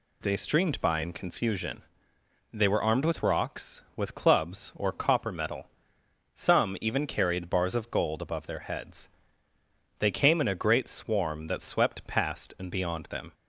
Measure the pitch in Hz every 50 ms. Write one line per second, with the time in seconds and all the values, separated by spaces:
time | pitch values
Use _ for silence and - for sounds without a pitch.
0 | _ _ _ _ - 101 101 95 - - - 160 190 175 120 - - 87 80 78
1 | 78 87 85 - - 87 - - 120 117 104 90 - 76 - - - _ _ _
2 | _ _ _ _ _ _ _ _ _ _ - 104 107 98 101 87 - 110 113 127
3 | 147 160 165 - - 101 85 82 110 139 _ - - - - - - _ _ -
4 | 104 - - - - 165 147 95 78 85 92 - - - - - 101 95 - -
5 | - - 131 117 - 113 92 80 78 - 82 69 - _ _ _ _ _ _ _
6 | _ _ _ _ _ _ _ - - - 175 156 117 95 98 - - 110 113 135
7 | 151 139 - - 98 87 87 90 87 87 - 90 90 92 90 120 113 - - 104
8 | 87 78 80 76 82 78 85 78 - - 82 78 - - 85 65 57 - 90 -
9 | - - _ _ _ _ _ _ _ _ _ _ _ _ _ _ _ _ _ _
10 | 107 104 - - - 143 165 170 139 107 95 90 - 107 113 131 120 - - -
11 | - - 110 101 87 80 78 78 78 80 92 - - - - - 117 127 - -
12 | - - - - 90 78 73 - - - - - 95 90 92 92 92 85 85 82
13 | - - - 69 82 85 _ _ _